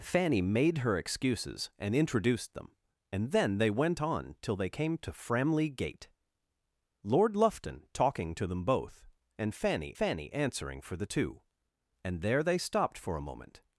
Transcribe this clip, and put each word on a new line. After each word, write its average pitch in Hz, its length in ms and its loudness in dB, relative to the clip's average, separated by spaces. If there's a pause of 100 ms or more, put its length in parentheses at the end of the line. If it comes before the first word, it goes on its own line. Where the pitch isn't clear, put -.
Fanny 165 400 2
made 127 380 4
her 117 180 2
excuses 82 800 -2
and 101 180 -2
introduced 123 580 2
them, - 220 -14 (360)
and 107 200 -2
then 156 260 4
they 110 120 6
went 151 320 2
on 104 400 -4
till 107 140 -2
they 92 140 -2
came 160 300 -2
to - 140 -10
Framley 151 560 0
Gate, - 400 -8 (960)
Lord 196 320 4
Lufton 208 580 0
talking 101 420 0
to 107 100 -2
them 90 180 -2
both, 92 440 -2 (280)
and 107 200 -2
Fanny 110 420 -2
Fanny 120 400 -4
answering 71 480 -4
for - 160 -10
the 95 80 -4
two, 98 380 -4 (640)
and 90 160 -4
there 123 240 0
they 175 120 2
stopped - 400 -2
for 85 200 -4
a 73 40 -4
moment. 64 400 -12 (180)